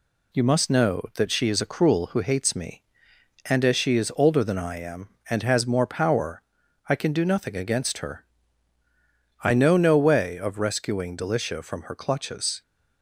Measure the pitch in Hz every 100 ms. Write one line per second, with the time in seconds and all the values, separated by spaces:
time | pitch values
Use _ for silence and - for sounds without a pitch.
0 | _ _ _ - 123 151 - 131 113 90
1 | - - 104 - 117 101 - - 170 92
2 | 87 123 110 135 - 90 85 - _ _
3 | _ _ _ _ - 131 127 127 - 120
4 | 107 - 147 151 104 95 87 87 85 87
5 | 98 _ - 113 113 127 123 123 123 -
6 | 160 135 80 85 _ _ _ _ - -
7 | 160 151 175 196 - 98 92 117 127 -
8 | 73 73 _ _ _ _ _ _ _ _
9 | _ _ _ _ - 120 143 180 175 151
10 | 147 143 90 87 101 98 107 - - 101
11 | 90 90 92 117 - 80 - 90 - -
12 | - 139 - - - - _ _ _ _